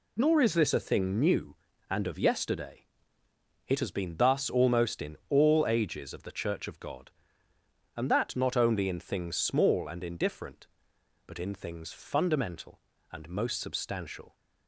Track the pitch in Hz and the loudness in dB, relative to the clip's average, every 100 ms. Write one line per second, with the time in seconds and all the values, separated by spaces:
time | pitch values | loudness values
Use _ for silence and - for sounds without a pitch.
0 | _ - 285 320 240 165 156 123 - 113 | _ 0 4 6 4 4 4 2 2 2
1 | 95 101 151 135 73 - _ _ _ 101 | 2 2 4 2 -2 -18 _ _ _ -2
2 | 92 82 139 247 - 85 71 69 _ _ | -2 2 0 0 -4 -4 -4 -12 _ _
3 | _ _ _ _ _ _ _ 139 104 104 | _ _ _ _ _ _ _ -2 -2 -4
4 | 92 82 123 135 - 123 127 120 120 - | -6 2 2 2 -2 2 4 4 0 -2
5 | 76 78 _ 139 151 156 113 117 104 76 | -8 -10 _ 4 4 4 2 0 0 -4
6 | 69 78 90 - 104 101 - 82 78 65 | -10 -10 -10 -6 -4 -4 -8 -10 -12 -12
7 | 65 _ _ _ _ _ _ _ _ - | -16 _ _ _ _ _ _ _ _ -6
8 | 131 - - 131 127 123 117 107 95 87 | 0 0 0 0 2 4 4 4 0 -2
9 | - 95 85 - - 139 185 98 76 87 | -4 -4 -2 -4 -2 2 2 2 -2 -6
10 | 87 85 95 - 76 - - _ _ _ | -6 -2 -4 -4 -14 -14 -20 _ _ _
11 | _ _ - 101 92 98 87 85 82 - | _ _ -14 -6 -6 -4 -8 -8 -12 -14
12 | - 143 180 151 98 85 - - _ _ | -4 -2 0 0 -2 -6 -14 -20 _ _
13 | _ 82 80 92 120 - - - - 95 | _ -14 -6 -4 -4 -4 -6 -8 -6 -8
14 | 82 - - _ _ _ | -8 -12 -16 _ _ _